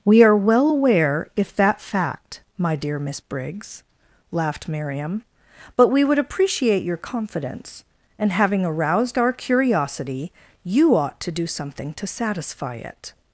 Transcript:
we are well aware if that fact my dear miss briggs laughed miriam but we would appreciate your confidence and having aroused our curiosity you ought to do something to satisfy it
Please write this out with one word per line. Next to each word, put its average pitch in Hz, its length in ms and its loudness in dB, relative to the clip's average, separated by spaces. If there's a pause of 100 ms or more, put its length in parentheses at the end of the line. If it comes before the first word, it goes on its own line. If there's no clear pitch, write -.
we 220 200 8
are 214 120 8
well 220 320 4
aware 220 680 2
if - 200 -2
that 202 220 2
fact - 640 -6 (160)
my 170 180 -2
dear 147 240 -4
miss 143 220 -8
briggs 147 640 -10 (500)
laughed 160 340 -4
miriam 151 580 -6 (520)
but 247 120 6
we 277 180 2
would 277 120 2
appreciate 254 640 0
your 175 120 -4
confidence - 880 -8 (340)
and 214 140 0
having 196 320 2
aroused 165 540 0
our 247 160 0
curiosity 156 1000 -2 (300)
you 247 340 4
ought 143 240 -2
to 175 120 -6
do 165 140 -4
something 143 460 -10
to - 140 -10
satisfy 190 680 -6
it - 360 -16 (220)